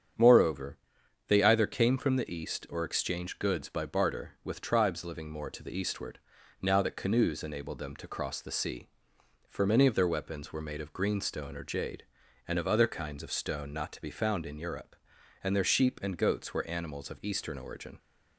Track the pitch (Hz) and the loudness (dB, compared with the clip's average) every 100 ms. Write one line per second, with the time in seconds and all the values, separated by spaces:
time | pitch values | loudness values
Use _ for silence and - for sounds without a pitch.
0 | _ - 117 120 85 71 69 - _ _ | _ 6 10 10 8 0 -8 -12 _ _
1 | _ _ _ 104 104 110 101 - 120 131 | _ _ _ 6 6 6 2 2 2 4
2 | 135 131 - 85 80 - - 85 82 - | 0 0 -2 -6 -6 -8 -6 -4 -2 -4
3 | - 87 87 - 101 85 - 82 78 95 | -2 -4 -4 -2 0 -2 -4 -6 -4 0
4 | 92 64 - _ 80 85 - 117 104 87 | 0 0 -10 _ -8 -8 0 2 2 0
5 | 85 82 78 78 71 - 73 95 90 - | -8 -8 -6 -6 -6 -8 -6 -4 -4 -4
6 | - - _ - - _ 92 98 95 - | -10 -12 _ -20 -20 _ 2 2 2 -2
7 | 98 113 98 73 78 73 71 65 69 - | 0 2 2 0 -6 -6 -6 -6 -8 -8
8 | - - 69 - - - - - - _ | -10 -6 -4 -6 -8 -4 -4 -6 -12 _
9 | _ _ _ _ _ - 98 113 135 101 | _ _ _ _ _ 0 4 6 6 4
10 | 90 80 - 76 73 78 76 76 76 - | 2 0 -4 -10 -6 -6 -6 -6 -8 -2
11 | 101 104 - 82 71 71 71 95 73 - | 0 0 -2 -6 -8 -8 -6 -4 -4 -8
12 | - _ _ _ - 87 85 110 - - | -16 _ _ _ -4 -2 2 2 2 0
13 | 76 73 76 - - 73 73 73 73 - | -6 -6 -6 -6 -4 -4 -4 -6 -6 -6
14 | 76 - 110 98 76 76 85 69 - - | -10 -2 -2 0 -4 -6 -6 -6 -10 -20
15 | _ - - _ 95 98 92 - 127 - | _ -20 -20 _ 0 0 2 4 2 2
16 | 101 87 107 - - 80 - 85 82 71 | -6 0 0 0 -2 -4 -2 -4 -4 -6
17 | - - 104 95 - 69 64 - - - | -8 -8 -6 -4 -6 -8 -8 -10 -12 -16
18 | _ _ _ | _ _ _